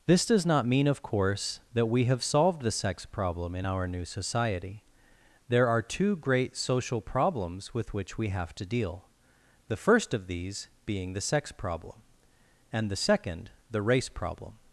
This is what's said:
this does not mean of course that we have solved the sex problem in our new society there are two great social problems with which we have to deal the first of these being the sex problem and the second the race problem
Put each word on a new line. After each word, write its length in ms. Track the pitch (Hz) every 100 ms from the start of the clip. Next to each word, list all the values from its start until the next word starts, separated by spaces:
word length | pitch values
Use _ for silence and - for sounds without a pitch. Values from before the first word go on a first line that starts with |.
| -
this 180 | 180
does 200 | - 220
not 220 | 170 147 120
mean 200 | 131 143
of 160 | 139
course 560 | - 104 95 101 - - _
that 120 | 117
we 200 | 113 123
have 180 | 123 127
solved 400 | - 147 175 165
the 80 | 113
sex 340 | - 101 87
problem 480 | - - 92 85 87
in 140 | 90
our 220 | 95 95 92
new 180 | 90
society 760 | 90 - - 120 117 90 95 104 _ _ _ _ _ _ -
there 180 | 120 123
are 140 | 117
two 340 | 110 - 202
great 400 | 190 135 127 127
social 460 | - - 127 - 113
problems 760 | - 131 170 139 87 92 -
with 180 | 117 -
which 240 | 104 92 -
we 120 | 110
have 260 | 95 85 -
to 80 |
deal 400 | 92 120 95 87 - _ _ _ _ _ _
the 100 | 113
first 360 | - 226 -
of 140 | 113 92
these 420 | 87 92 101 - _
being 280 | - 101 90
the 80 | 95
sex 300 | - 147 -
problem 460 | - 95 82 - - _ _ _ _ _ _ _
and 180 | 113 110
the 80 | 98
second 540 | - 208 98 85 101 - _
the 100 | 107
race 280 | 104 127 -
problem 500 | - 85 82 104 110 -